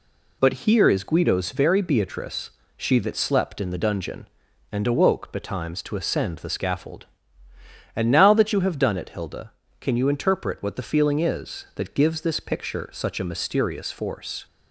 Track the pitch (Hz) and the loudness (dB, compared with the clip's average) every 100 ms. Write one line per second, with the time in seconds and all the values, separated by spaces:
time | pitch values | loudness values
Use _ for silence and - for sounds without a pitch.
0 | _ _ _ _ 135 - - 226 160 98 | _ _ _ _ 2 2 2 6 6 4
1 | - 165 143 92 90 - 147 190 180 127 | 2 2 4 2 0 0 2 2 2 0
2 | 95 - 53 - - _ _ _ - 123 | 0 -4 -8 -10 -12 _ _ _ 0 2
3 | 101 - - 139 - - 92 87 107 101 | 2 -4 0 0 0 -4 -4 0 0 0
4 | 90 - - _ _ _ _ 104 104 120 | -4 -10 -14 _ _ _ _ -2 0 4
5 | 175 87 - 101 - 95 82 85 - 98 | 4 2 -4 -8 -6 -6 -4 -8 -8 -6
6 | - 156 110 80 82 - 92 90 - - | -2 -2 -2 -4 -8 -4 -2 -4 -8 -16
7 | - _ _ - - - - - - - | -18 _ _ -20 -20 -20 -20 -20 -8 -2
8 | 113 139 202 214 214 202 185 151 127 95 | 2 6 8 6 4 2 0 2 2 2
9 | - - 82 65 - _ _ _ - 120 | -4 -8 -8 -8 -12 _ _ _ -2 2
10 | 135 143 - 190 101 - 101 98 - 151 | 0 0 0 -2 -2 -4 -4 -6 -2 2
11 | 147 147 165 80 - - - - 101 - | 2 2 0 -2 -8 -14 -12 -8 -4 2
12 | 156 160 165 - - - - 85 - - | 2 2 -4 -4 -4 -6 -4 -8 -8 -6
13 | 101 - 92 85 - 135 104 73 - - | -6 -4 -4 -4 -4 0 -2 -4 -10 -6
14 | 104 - - - - _ _ | -6 -6 -10 -12 -14 _ _